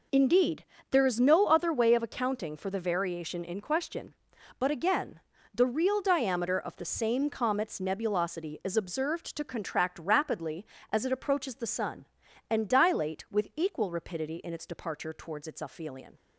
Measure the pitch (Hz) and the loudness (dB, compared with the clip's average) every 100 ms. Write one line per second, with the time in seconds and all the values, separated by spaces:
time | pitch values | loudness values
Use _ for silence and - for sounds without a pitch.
0 | _ 277 262 370 262 156 - - _ 262 | _ 4 6 6 4 0 -10 -20 _ 4
1 | 269 220 254 330 415 320 339 262 233 233 | 4 4 6 6 6 4 2 4 4 4
2 | 226 - 262 262 160 156 196 185 175 175 | 2 -4 -4 -2 -6 -6 -4 -2 -2 0
3 | 190 175 165 175 175 185 - 311 - 151 | -2 -4 -6 -6 -6 -8 -2 -2 -2 -10
4 | 101 _ _ _ - - 269 277 330 294 | -10 _ _ _ -20 -4 -2 0 0 0
5 | 127 160 _ _ _ - 247 254 359 415 | -4 -12 _ _ _ 2 2 4 2 2
6 | 381 349 214 180 175 185 - - - - | 2 2 2 0 0 -2 -4 -10 -8 -4
7 | 220 247 285 - 233 202 220 - 185 196 | 0 0 -2 -2 0 0 -2 -4 -4 -2
8 | 220 196 170 170 156 151 196 202 180 262 | 0 0 -2 -4 -8 -8 -2 -2 -2 -4
9 | 269 330 - - 294 233 196 208 180 - | -2 -4 -6 -8 -6 -6 -2 0 -2 -4
10 | 165 226 311 220 165 160 - - - 220 | 2 2 2 -4 -4 -6 -12 -20 -4 -2
11 | 247 233 - 277 - 233 226 - 190 120 | 0 -2 0 -2 -2 -8 -6 -4 -4 -6
12 | 139 _ _ - _ 220 208 262 349 247 | -18 _ _ -20 _ -2 4 4 4 2
13 | 156 - - 202 208 - 370 - 196 170 | -2 -4 -2 -2 -2 -2 -2 0 -2 -2
14 | - 165 156 165 180 165 - 165 170 151 | -6 -6 -4 -6 -6 -8 -8 -8 -8 -6
15 | 160 160 - 151 156 147 143 - 156 131 | -8 -10 -10 -10 -10 -10 -12 -8 -10 -10
16 | - - _ | -16 -20 _